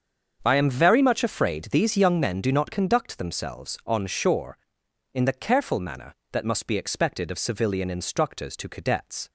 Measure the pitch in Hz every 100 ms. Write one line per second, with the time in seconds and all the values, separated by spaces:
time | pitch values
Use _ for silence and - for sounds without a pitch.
0 | _ _ _ _ 117 139 143 127 170 247
1 | 262 247 226 - 107 78 - 151 214 202
2 | 185 175 123 92 120 139 147 - 190 240
3 | - - 87 - 73 62 67 - - 110
4 | 95 - 185 120 64 - _ _ _ _
5 | _ 131 127 - - 262 - 113 90 65
6 | 62 _ _ 120 110 113 - 101 - -
7 | 165 - 85 90 - 107 110 95 92 90
8 | - - 156 - 69 - 98 - 131 101
9 | _ - -